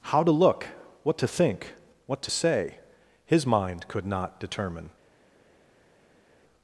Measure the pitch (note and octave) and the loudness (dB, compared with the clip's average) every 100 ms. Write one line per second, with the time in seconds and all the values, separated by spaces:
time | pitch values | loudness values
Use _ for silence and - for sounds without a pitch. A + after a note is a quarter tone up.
0 | - D3 E3 D3+ F3+ - - - - _ | 0 2 4 6 4 4 -8 -16 -20 _
1 | D3 D#3+ B2+ - E3 F#2 - - _ _ | -4 -2 -2 2 0 0 -12 -18 _ _
2 | - C3+ - - E3 B2+ D2+ - - _ | -8 -8 -6 -2 0 0 -2 -8 -20 _
3 | _ _ _ E3+ C3 A2 F#2 F2+ - G#2+ | _ _ _ 2 4 2 0 -8 -8 -6
4 | F#2 F#2+ F2+ - G2 - F#2+ E2 E2 _ | -4 -4 -4 -8 -10 -6 -6 -8 -14 _
5 | _ _ _ _ _ _ _ _ _ _ | _ _ _ _ _ _ _ _ _ _
6 | _ _ _ _ _ _ | _ _ _ _ _ _